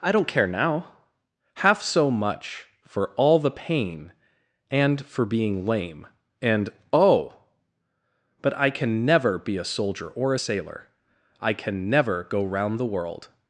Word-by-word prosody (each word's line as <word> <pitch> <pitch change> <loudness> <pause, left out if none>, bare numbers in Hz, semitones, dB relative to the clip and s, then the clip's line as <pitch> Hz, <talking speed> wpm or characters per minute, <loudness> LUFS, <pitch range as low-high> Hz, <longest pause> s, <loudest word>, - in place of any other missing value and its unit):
I 180 - +2
don't 205 -5 +3
care - - +3
now, 150 - -1 0.6
half 205 +2 +5
so 170 -8 +3
much, 105 -5 -4 0.2
for - - -4
all 160 +3 +5
the 145 -3 0
pain, 95 - -4 0.6
and 140 0 +2
for 125 - -2
being 105 -4 -2
lame, 90 -9 -3 0.3
and 110 -5 +1 0.2
Oh! - - +5 1.1
But 140 - 0
I 140 -1 +3
can 120 -5 -2
never 165 +3 +4
be 105 -4 -5
a 85 - -6
soldier 100 0 -4
or 135 +2 -1
a 130 - 0
sailor 105 -9 -5 0.5
I - - 0
can 100 -1 -5
never 140 -12 +2
go 100 +3 -2
round 100 +3 -2
the 125 - -2
world! 85 -6 -6
115 Hz, 150 wpm, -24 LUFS, 100-140 Hz, 1.1 s, half